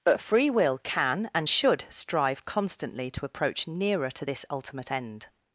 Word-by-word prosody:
But - - +5
Free 240 +7 +3
Will 140 - +3
can 190 - 0
and 160 -2 +3
should - - +5
strive 135 0 -1
constantly 175 -10 -3
to 140 - -6
approach 140 +2 -2
nearer 180 -3 -1
to 145 - -6
this 140 -3 -5
ultimate 135 -2 -7
end. 115 -5 -6
140 Hz, 160 wpm, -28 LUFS, 130-195 Hz, -, But